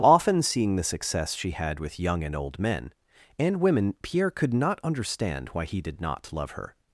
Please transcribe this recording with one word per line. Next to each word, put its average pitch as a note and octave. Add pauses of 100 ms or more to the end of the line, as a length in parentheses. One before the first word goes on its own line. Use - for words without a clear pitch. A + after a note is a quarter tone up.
Often E3+
seeing G#2+
the F2+
success -
she F#2
had D2+
with D#2
young F2
and D2+
old C#2
men F2+ (500)
and F#3
women C3
Pierre F#3
could C3+
not D3
understand G#2
why E2
he F#2+
did E2
not D#2
love D2
her. - (180)